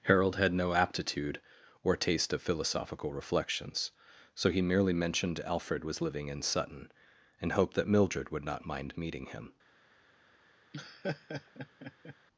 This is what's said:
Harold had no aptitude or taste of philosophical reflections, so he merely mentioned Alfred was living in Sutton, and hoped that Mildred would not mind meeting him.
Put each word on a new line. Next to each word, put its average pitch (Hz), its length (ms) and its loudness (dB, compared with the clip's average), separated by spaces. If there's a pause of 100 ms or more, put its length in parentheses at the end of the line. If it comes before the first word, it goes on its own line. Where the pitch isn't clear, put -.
Harold 95 320 6
had 95 180 4
no 90 200 2
aptitude 73 640 0 (440)
or 90 120 4
taste - 380 0
of - 80 -2
philosophical - 720 -4
reflections, - 800 -2 (440)
so - 140 2
he 92 120 2
merely 92 320 4
mentioned 85 480 0
Alfred 82 420 -4
was 78 180 -6
living 73 260 -4
in 71 140 -6
Sutton, 71 500 -4 (500)
and 92 120 0
hoped 95 220 2
that - 120 2
Mildred 101 420 4
would 73 160 -4
not 76 200 -4
mind 69 300 -6
meeting 80 320 -6
him. - 260 -12 (2750)